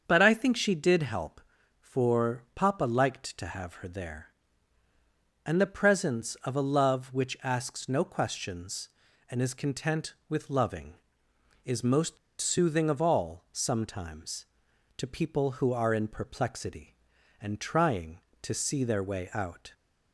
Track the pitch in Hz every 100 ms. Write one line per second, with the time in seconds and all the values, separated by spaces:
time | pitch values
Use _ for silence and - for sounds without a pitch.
0 | - 170 202 220 269 233 - 165 175 175
1 | 135 104 78 - _ _ _ _ _ 135
2 | 120 120 117 123 _ - 196 196 135 120
3 | 135 - - - 90 95 90 - 92 92
4 | 85 78 - _ _ _ _ _ _ _
5 | _ _ _ _ - 170 196 - 202 190
6 | 170 117 107 - - 135 139 143 135 131
7 | 131 127 131 - 131 127 123 - - 131
8 | 185 - 120 - - 87 90 - - _
9 | _ _ _ 123 127 - 147 135 160 156
10 | - - _ 156 - 135 107 87 73 -
11 | _ _ _ _ _ _ - 120 123 139
12 | 165 _ _ - - - 175 156 156 139
13 | 165 135 82 85 _ - - 117 107 -
14 | 87 78 - - - _ _ _ _ -
15 | 131 - 160 147 139 127 127 123 113 110
16 | 107 - 107 - 120 - 98 80 73 _
17 | _ _ _ _ 104 104 - 160 170 101
18 | 80 87 _ _ - 113 - 147 120 104
19 | 95 95 90 110 92 80 - _ _ _
20 | _